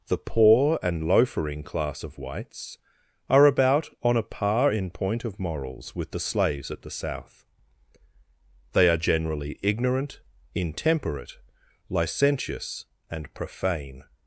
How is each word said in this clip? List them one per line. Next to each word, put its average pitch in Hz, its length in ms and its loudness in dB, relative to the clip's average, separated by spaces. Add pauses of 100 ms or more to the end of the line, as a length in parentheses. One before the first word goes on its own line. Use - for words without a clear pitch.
The 90 100 0
poor 120 640 4
and 85 260 -2
loafering 82 560 2
class 76 400 -4
of 76 160 -12
whites, 71 600 -10 (520)
are 139 160 8
about 135 440 4 (120)
on 120 160 2
a 110 60 0
par 113 480 0
in 98 180 -2
point 104 340 -2
of 107 160 -6
morals 69 560 -6
with 82 160 -4
the 90 80 -4
slaves 78 520 -2
at 76 100 -8
the - 80 -14
South. - 560 -8 (1300)
They 92 160 6
are 85 80 4
generally 80 640 -2
ignorant, 127 580 -2 (340)
intemperate, 82 840 -2 (520)
licentious, 92 960 -2 (240)
and 78 240 -8
profane. 76 720 -6 (220)